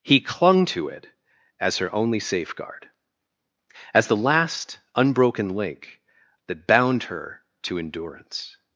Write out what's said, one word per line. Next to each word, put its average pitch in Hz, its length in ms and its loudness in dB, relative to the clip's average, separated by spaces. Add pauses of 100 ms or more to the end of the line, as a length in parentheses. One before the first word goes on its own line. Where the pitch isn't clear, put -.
He - 180 4
clung 185 480 4
to 78 200 -4
it 69 200 -14 (520)
as 95 180 0
her 90 160 -4
only 113 260 0
safeguard; - 720 -8 (1040)
as 113 140 4
the 113 100 4
last 151 640 -2 (160)
unbroken 123 540 2
link 95 520 -8 (460)
that 85 200 -10
bound 123 360 4
her 76 380 -10 (220)
to - 140 -4
endurance. 82 800 -10 (180)